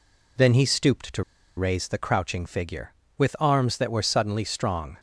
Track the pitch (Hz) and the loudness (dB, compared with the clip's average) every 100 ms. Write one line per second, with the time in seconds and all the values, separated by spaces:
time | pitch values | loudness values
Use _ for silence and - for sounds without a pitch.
0 | _ _ _ - 127 120 135 - 147 117 | _ _ _ 4 6 6 2 2 2 2
1 | - - 92 _ _ - 92 92 - - | -4 -8 -8 _ _ -4 0 0 -4 -6
2 | - 107 90 90 87 - 87 76 - _ | 0 -2 0 -8 -6 -6 -6 -10 -12 _
3 | _ - 135 - 151 139 123 - 117 113 | _ -2 -2 0 2 2 2 0 -2 0
4 | - 127 104 107 104 - 113 87 73 - | 0 0 0 -4 -4 -4 -2 -2 -6 -14